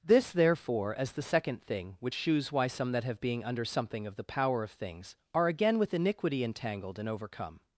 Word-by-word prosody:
This 235 Hz, +4 st, +7 dB
therefore 125 Hz, -, +3 dB
as 130 Hz, -1 st, -2 dB
the 150 Hz, -, -5 dB
second 150 Hz, -4 st, +1 dB
thing 95 Hz, 0 st, -6 dB
which 125 Hz, 0 st, -4 dB
shews 150 Hz, -1 st, +1 dB
why 130 Hz, -3 st, +3 dB
some 125 Hz, 0 st, -3 dB
that 120 Hz, -1 st, +1 dB
have 120 Hz, -4 st, -5 dB
being 120 Hz, -2 st, -2 dB
under 120 Hz, 0 st, -2 dB
something 110 Hz, -1 st, -3 dB
of 100 Hz, -, -9 dB
the -, -, -8 dB
power 130 Hz, -4 st, 0 dB
of 110 Hz, -, -7 dB
things, 90 Hz, +2 st, -11 dB, 0.2 s
are 170 Hz, +1 st, +5 dB
again 215 Hz, +7 st, +4 dB
with 210 Hz, -3 st, +2 dB
iniquity 170 Hz, -7 st, +1 dB
entangled 105 Hz, -3 st, -6 dB
and 110 Hz, -, -4 dB
overcome. 110 Hz, -1 st, -7 dB
125 Hz, 210 wpm, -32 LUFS, 110-160 Hz, 0.2 s, This